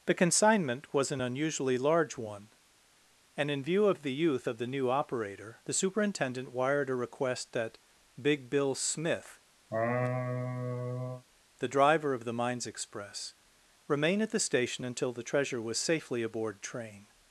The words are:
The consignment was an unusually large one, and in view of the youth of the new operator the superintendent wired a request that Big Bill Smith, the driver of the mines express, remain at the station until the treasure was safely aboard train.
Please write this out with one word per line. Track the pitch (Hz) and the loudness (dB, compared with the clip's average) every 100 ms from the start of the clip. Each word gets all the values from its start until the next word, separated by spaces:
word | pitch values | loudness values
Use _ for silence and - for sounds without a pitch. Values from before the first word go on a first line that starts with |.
| - | 0
The | |
consignment | 170 175 - 214 220 147 123 - | 4 4 6 6 6 2 -2 0
was | 143 135 | 2 2
an | 135 | 0
unusually | 123 127 156 151 131 123 | -2 0 -2 0 2 4
large | 139 165 156 - | 4 4 2 -4
one, | 110 104 104 _ _ _ _ _ _ _ _ - | -10 -10 -16 _ _ _ _ _ _ _ _ -4
and | 147 | -2
in | 143 | -2
view | 135 190 208 | 0 2 4
of | 170 | 2
the | 143 | -2
youth | 135 165 127 - | 2 2 2 -2
of | 117 | -4
the | 120 | -4
new | 139 127 | 0 2
operator | 131 151 127 104 98 101 - | 0 0 -4 -6 -8 -14 -12
the | - | -4
superintendent | - 190 202 208 - 135 127 135 | -2 0 0 -2 0 -2 -2 -6
wired | 123 127 143 135 | 0 2 2 0
a | |
request | 127 120 - 131 123 - | -2 -4 -2 -2 -2 -4
that | 127 113 - _ _ _ - | -4 -4 -8 _ _ _ -2
Big | 131 147 123 | 0 0 0
Bill | 139 139 131 | 0 2 0
Smith, | - - 160 110 - - _ _ _ 113 117 123 123 127 127 123 123 127 123 123 123 123 127 127 _ _ _ _ | -2 -2 -2 -2 -6 -20 _ _ _ -2 0 0 0 -2 -4 -4 -4 -6 -6 -6 -6 -6 -8 -10 _ _ _ _
the | 127 | -2
driver | 135 143 160 147 | 4 6 6 2
of | 127 | -2
the | 117 | -4
mines | 117 120 123 113 | -2 -2 -2 -8
express, | - - 113 101 - - - _ _ _ _ - | -10 -12 -10 -12 -12 -14 -16 _ _ _ _ -2
remain | 143 156 202 | 2 2 2
at | 220 | 0
the | 214 | 0
station | - 131 120 - | 2 2 0 -2
until | 127 117 131 | -6 -4 -4
the | 120 | -4
treasure | - 143 139 123 | 0 0 0 -2
was | 113 113 | -2 -2
safely | - 160 - 123 | 0 0 0 -4
aboard | 113 113 110 101 | -2 -2 -4 -6
train. | - 131 113 101 101 _ _ | -10 -10 -10 -16 -20 _ _